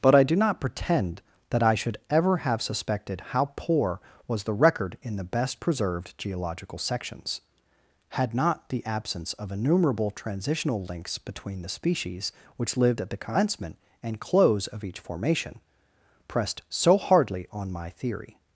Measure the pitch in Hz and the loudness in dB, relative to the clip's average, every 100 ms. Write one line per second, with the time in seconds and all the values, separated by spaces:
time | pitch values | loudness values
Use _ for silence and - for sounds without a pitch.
0 | 135 139 135 170 214 - 127 - - 165 | 10 8 6 4 2 0 -4 -4 0 2
1 | 90 90 _ _ _ 123 113 110 120 107 | 0 -6 _ _ _ 2 4 4 -2 -6
2 | _ 156 180 180 143 120 - 135 - 104 | _ 2 4 2 0 -2 -2 -6 -4 -4
3 | - 92 - 131 139 - - 160 101 90 | -4 -8 -2 0 0 -4 0 2 2 -2
4 | - - - 110 107 104 156 - 95 - | -10 -20 -4 -4 -2 4 4 4 -6 -6
5 | 120 101 92 120 127 - - 139 98 87 | -8 -6 -2 -2 -2 -2 -2 0 0 -2
6 | 90 - 104 92 87 85 92 82 - 123 | -6 -8 -6 -4 -4 -6 -10 -8 -6 -6
7 | - - - - _ _ _ _ _ _ | -6 -12 -10 -10 _ _ _ _ _ _
8 | _ - 127 117 160 160 _ 127 113 107 | _ -2 -2 2 0 0 _ -6 -2 -4
9 | - 87 80 - 101 98 123 180 160 110 | -4 -8 -8 -8 -6 -2 2 4 2 2
10 | 104 - 113 98 107 160 160 110 87 85 | -2 -4 -8 -6 -4 -2 -2 -2 -4 -8
11 | 87 - - - 104 95 87 - - 87 | -8 -10 -10 -10 -8 -8 -8 -4 -2 -2
12 | - 90 - - - - 120 - 123 117 | -4 -6 -10 -10 -20 -6 -4 4 4 4
13 | 92 - - 127 208 - 82 - _ _ | -4 -6 -2 0 0 -2 -8 -12 _ _
14 | 117 110 - 185 170 104 - 104 104 - | -8 -8 2 4 6 4 -2 -8 -10 -10
15 | - 87 120 165 - - _ _ _ _ | -10 -2 0 0 -2 -14 _ _ _ _
16 | _ _ - 120 104 - _ - 165 196 | _ _ -4 -2 -2 -6 _ 2 6 4
17 | - 185 110 92 90 104 95 87 85 - | 6 4 4 -4 -6 -6 -6 -6 -8 -6
18 | 127 101 - - _ | -6 -6 -10 -20 _